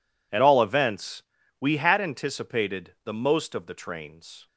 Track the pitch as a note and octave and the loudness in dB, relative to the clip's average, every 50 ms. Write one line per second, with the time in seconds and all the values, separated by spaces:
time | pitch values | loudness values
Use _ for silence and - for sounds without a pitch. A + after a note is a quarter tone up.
0 | _ _ _ _ _ _ - G#2+ B2+ C#3+ C#3+ B2+ A2+ G2 A2+ D3 C#3 A#2 G#2 - | _ _ _ _ _ _ 2 4 6 6 8 6 4 4 2 2 2 0 -2 -4
1 | - - - - _ _ _ _ _ _ _ _ C3 C#3+ D#3 C#3 D3 E3+ F#3+ G#3 | -10 -14 -14 -16 _ _ _ _ _ _ _ _ -2 -2 0 2 2 2 2 2
2 | G3+ E3+ B2+ - - C#3 - - A2+ _ - A#2 G#2 F#2+ G2 F#2+ F2 - _ _ | 0 -6 -6 -6 -6 -6 -6 -6 -10 _ -2 -2 -2 -2 -4 -8 -10 -12 _ _
3 | _ A#2 G#2+ A2 B2 C#3 D#3 - - - - A2 E2+ F2 F2+ - - F#2+ F2 E2 | _ -10 -8 -2 0 2 2 0 0 -4 -10 -10 -10 -10 -16 -14 -10 -10 -10 -10
4 | D#2 D2 D#2+ E2 - - - - - _ _ | -10 -14 -18 -20 -20 -20 -20 -20 -20 _ _